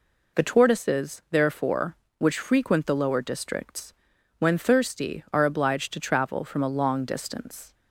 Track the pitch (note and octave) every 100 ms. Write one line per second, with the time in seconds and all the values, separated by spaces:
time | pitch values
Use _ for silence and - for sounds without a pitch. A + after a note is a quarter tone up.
0 | _ _ _ - D#3+ A#3+ B3 A3+ - C#3
1 | C#3+ - _ D#3 D3+ - C3 B1 F3 -
2 | _ _ D#3 - - C4 B3 D#3+ D3+ C#3+
3 | C#3 B2+ B2+ B2 - - - - - _
4 | _ _ _ _ E3 E3+ - B3+ B3 -
5 | C#3+ - - D3+ D3 D3+ C3+ C#3 - E3
6 | - C3+ C3 - - D3 C3+ C#3 C#3 C3+
7 | B2+ - - - - - - _ _